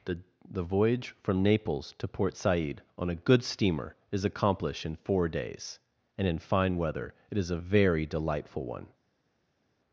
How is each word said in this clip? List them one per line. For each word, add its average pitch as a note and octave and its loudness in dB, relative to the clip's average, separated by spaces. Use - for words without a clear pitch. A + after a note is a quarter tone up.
The F2+ -6
the F#2+ -6
voyage G#2+ 2
from F#2+ 2
Naples G2 2
to - -6
Port F#2 -2
Said E2+ 0
on F2 -2
a F2 -2
good B2 4
steamer E2 -2
is G2 -2
accomplished G2 -2
in D#2+ -6
four F2+ 0
days, C2 -8
and G2 0
in E2 0
fine F#2+ 2
weather D2 -4
it A2 -4
is F2+ -2
a E2+ -2
very F2 2
delightful D#2 -4
one. G#1 -10